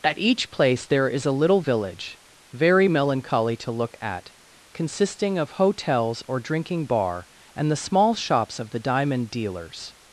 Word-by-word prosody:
At 155 -1 +2
each 235 +6 +2
place 125 -1 +2
there 135 -2 +3
is 140 +1 -3
a 145 - +2
little 160 +8 +4
village, 110 - -4 0.3
very 180 +9 +6
melancholy 130 -7 +1
to 120 - -7
look 115 0 -5
at, 105 -6 -8 0.4
consisting 195 +4 -2
of 155 -3 -2
hotels 120 - 0
or 130 - -3
drinking 160 +4 -4
bar, 90 -7 -1 0.3
and 150 +1 -1
the 155 - +2
small 195 +9 +3
shops - - -1
of 115 -3 -8
the 120 - -6
diamond 130 -1 -1
dealers. 100 -8 -8
135 Hz, 160 wpm, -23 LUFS, 115-165 Hz, 0.4 s, very